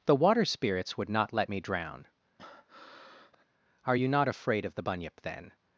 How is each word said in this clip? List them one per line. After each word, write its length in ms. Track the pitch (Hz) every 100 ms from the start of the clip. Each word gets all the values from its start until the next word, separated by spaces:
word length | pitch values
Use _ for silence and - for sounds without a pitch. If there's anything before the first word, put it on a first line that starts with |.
The 100 | -
water 300 | 139 170 226
spirits 520 | 190 - 110 92 - -
would 120 | 98
not 220 | 107 101
let 200 | 110 101
me 100 | 98
drown.' 480 | 95 92 80 - 143 _ _ _ - - _ - - - - - - _ _ _ _ _
Are 100 | -
you 140 | 123 131
not 200 | 143 135
afraid 380 | - - 110 92
of 80 |
the 80 | -
Bunyip, 400 | 95 90 82 -
then. 300 | - - - _ _